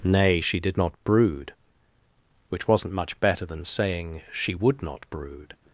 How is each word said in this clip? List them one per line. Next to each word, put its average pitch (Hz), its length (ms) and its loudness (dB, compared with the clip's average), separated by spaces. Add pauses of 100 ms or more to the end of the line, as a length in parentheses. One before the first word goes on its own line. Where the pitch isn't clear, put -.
Nay, 95 380 4
she - 180 -2
did 92 180 -2
not 90 160 0 (100)
brood, 104 500 2 (960)
which - 180 -6
wasn't 101 260 2
much 90 280 -6
better 95 260 2
than 80 180 -10
saying 85 580 -4 (100)
she - 220 -4
would 117 300 2
not 73 280 -8
brood. 71 460 -12 (180)